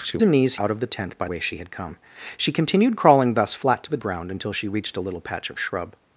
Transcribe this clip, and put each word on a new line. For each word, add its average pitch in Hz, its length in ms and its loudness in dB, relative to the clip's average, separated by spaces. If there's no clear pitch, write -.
she - 160 -6
and 208 100 6
knees 131 280 4
out 104 120 0
of 107 80 -2
the 120 80 -2
tent - 300 -6
by 90 100 -4
way 87 120 -6
she - 180 -6
had 87 140 -14
come. 87 260 -10
She - 140 0
continued 190 440 2
crawling 135 380 6
thus 107 200 2
flat 123 300 0
to - 60 -18
the 147 80 -2
ground 90 340 -6
until 98 220 -6
she 104 140 -6
reached 104 280 -6
a 95 60 -2
little 92 180 -6
patch - 300 -8
of - 100 -10
shrub. 90 360 -6